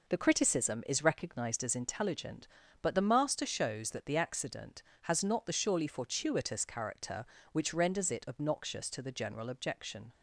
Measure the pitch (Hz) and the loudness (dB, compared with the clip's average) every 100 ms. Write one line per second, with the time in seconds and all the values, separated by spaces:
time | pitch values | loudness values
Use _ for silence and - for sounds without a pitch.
0 | _ 180 - 311 285 - - 113 - 127 | _ 4 6 6 4 4 0 -2 0 4
1 | 156 - 175 - 120 113 123 127 123 - | 4 4 -8 -4 -2 -2 0 -2 -2 -2
2 | 143 151 - 110 - - - - 165 185 | -2 -2 -6 -12 -16 -20 -20 -2 2 4
3 | 202 240 277 - 285 - 139 107 110 - | 6 6 4 0 -2 0 0 0 -6 -6
4 | - 151 175 - - 110 113 - - - | -2 0 0 -2 -6 -8 -12 -16 -20 -10
5 | - 170 196 226 - - 220 180 151 - | 0 2 2 0 0 0 2 2 0 -4
6 | 120 - 311 208 - 110 - - 107 - | -4 -2 0 0 0 -4 -4 -4 -6 -6
7 | - 92 110 - - 156 151 165 175 190 | -8 -8 -8 -18 -4 -2 -2 2 2 2
8 | 180 117 - - 147 - - 107 - - | -2 -4 -6 -4 -2 -2 -4 -6 -6 -6
9 | 127 127 110 113 117 127 160 - - 104 | -8 -4 -6 -4 -8 -4 -4 -4 -8 -10
10 | 110 - | -14 -18